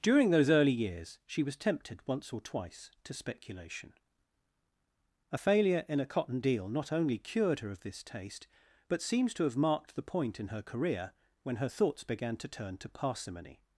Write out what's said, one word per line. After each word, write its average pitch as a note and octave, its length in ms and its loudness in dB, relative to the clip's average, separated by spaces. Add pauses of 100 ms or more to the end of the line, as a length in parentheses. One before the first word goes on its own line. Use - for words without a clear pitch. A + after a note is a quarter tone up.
During A#3+ 300 6
those D3+ 180 8
early D3 220 8
years F#2+ 560 -4
she - 160 -2
was C#3+ 120 -4
tempted - 520 -2
once C3+ 260 -4
or A2 80 -8
twice - 500 -8 (120)
to - 100 -12
speculation. - 800 -10 (1400)
A C#3 60 -2
failure G3 540 4
in D3 100 0
a C3+ 60 0
cotton C3 340 -2
deal A#2 300 0
not C#3 240 -4
only D#3 260 2
cured G3 400 0
her G#2+ 100 -6
of G2 120 -8
this - 220 -10
taste, - 440 -12 (400)
but E3+ 140 0
seems B3 340 0
to F3+ 80 0
have B2 140 2
marked D3+ 380 2
the - 80 -4
point C3+ 360 -2
in G#2 80 -6
her G#2+ 160 -6
career A#2 500 -4 (300)
when B2 140 -4
her B2 120 -2
thoughts - 340 0
began A#2 340 -4
to - 100 -12
turn F#2+ 300 -8
to - 120 -14
parsimony. F2+ 720 -8 (160)